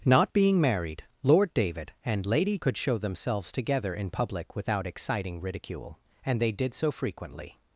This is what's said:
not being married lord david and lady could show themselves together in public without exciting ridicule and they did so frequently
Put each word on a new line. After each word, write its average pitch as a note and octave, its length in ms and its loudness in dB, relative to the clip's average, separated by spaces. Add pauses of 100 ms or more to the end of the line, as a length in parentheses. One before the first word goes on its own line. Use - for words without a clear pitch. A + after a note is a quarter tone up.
not C3+ 300 4
being G3 260 6
married F#2 440 0 (180)
lord E3 320 6
david E2+ 400 -2 (100)
and G#2 220 -2
lady F3+ 360 2
could B2 160 0
show B2 200 0
themselves G2+ 540 -2
together A#2 420 -2
in F#2+ 160 -4
public F#2 460 -4
without G2+ 320 -2
exciting F2+ 540 -4
ridicule F2 580 -8 (260)
and B2 160 0
they A#2 120 2
did B2+ 200 -2
so D#3 200 -2
frequently - 680 -8 (160)